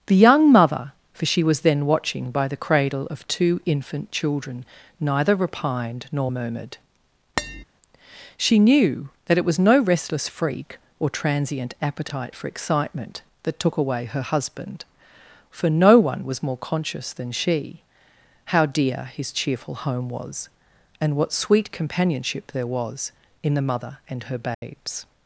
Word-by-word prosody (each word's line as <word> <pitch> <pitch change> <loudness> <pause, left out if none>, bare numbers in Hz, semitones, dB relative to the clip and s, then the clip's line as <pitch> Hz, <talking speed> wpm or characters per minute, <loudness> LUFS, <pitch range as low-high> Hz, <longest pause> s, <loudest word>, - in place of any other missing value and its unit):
The 195 - +5
young 260 +9 +9
mother 150 - +6 0.2
for 165 - -5
she 170 +3 +2
was 155 -3 +2
then 145 -3 +3
watching 150 -4 -1
by 135 +1 0
the 145 +1 -7
cradle 140 -3 +1
of 150 - -11
two 175 -1 +1
infant 145 -3 -4
children 135 -4 -4 0.3
neither 145 +6 +2
repined 125 - -4
nor 135 -4 -2
murmured. 120 -2 -7 1.6
She 225 - +4
knew 210 - +5 0.2
that 170 - +3
it 180 - +1
was 175 +1 +1
no 225 +9 +7
restless 175 - 0
freak, - - -6 0.2
or 150 - -1
transient 145 -3 -3
appetite 145 -2 -5
for - - -9
excitement, - - -4 0.2
that - - -5
took 170 -3 0
away 130 -5 -2
her 135 +3 -5
husband; 140 +1 -5 0.6
for 170 - -2
no 190 +9 +9
one 225 - +1
was 130 0 -6
more 130 -3 -3
conscious 155 0 -5
than 120 -1 -9
she, 160 +4 -2 0.6
how 160 -2 +4
dear 135 -3 -2
his 140 -1 -6
cheerful 130 -2 -3
home 125 -3 -5
was, - - -8 0.5
and 150 -2 0
what 155 - -1
sweet 210 0 +2
companionship 155 -5 -3
there 125 -3 -4
was 125 +1 -5 0.3
in 150 -2 0
the 140 - 0
mother 125 +1 -5
and 125 -3 -9
her 125 - -6
babes. 120 0 -8
145 Hz, 150 wpm, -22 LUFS, 130-165 Hz, 1.6 s, young